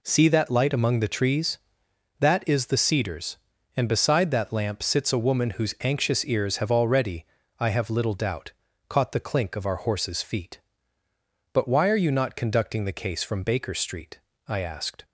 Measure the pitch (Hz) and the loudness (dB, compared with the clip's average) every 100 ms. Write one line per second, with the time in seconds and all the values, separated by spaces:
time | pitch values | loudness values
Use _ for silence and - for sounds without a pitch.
0 | - - 160 156 - 123 139 123 117 123 | 0 4 6 6 4 2 2 2 2 2
1 | 107 - 131 143 160 - _ _ _ _ | 0 0 0 0 -2 -8 _ _ _ _
2 | _ _ 143 185 - 143 127 135 - 151 | _ _ 2 2 2 0 0 0 2 0
3 | 104 80 - - _ _ _ - 117 110 | -2 -6 -10 -14 _ _ _ -4 0 0
4 | - 151 180 127 104 110 104 104 - 147 | 2 2 2 0 -2 -2 -2 -4 -2 0
5 | - 123 120 131 120 98 107 - 131 139 | 0 0 2 2 0 -2 -4 -2 -2 0
6 | - 135 - 113 101 - 107 120 117 135 | 0 -2 0 -2 0 -2 0 2 4 2
7 | 107 82 - _ _ _ 117 107 110 113 | 0 -6 -12 _ _ _ -2 -2 0 0
8 | 113 98 104 80 - _ _ _ _ 143 | 0 -2 -4 -4 -12 _ _ _ _ 0
9 | 131 123 - 147 104 107 98 90 - 101 | 0 -4 -2 -2 -2 -4 -2 -2 -2 -2
10 | - 85 - 104 85 - _ _ _ _ | -4 -6 -6 -6 -8 -18 _ _ _ _
11 | _ _ _ _ _ 135 123 135 185 220 | _ _ _ _ _ 0 2 2 4 2
12 | 170 135 127 - 117 113 107 113 98 - | 2 2 -2 -2 0 0 0 -2 -4 -4
13 | 98 85 - 101 92 127 - 92 - 87 | -6 -6 -4 -2 0 -2 -2 -6 -6 -8
14 | - - _ _ - 104 87 76 - - | -12 -20 _ _ -6 -4 -4 -6 -10 -10
15 | - | -20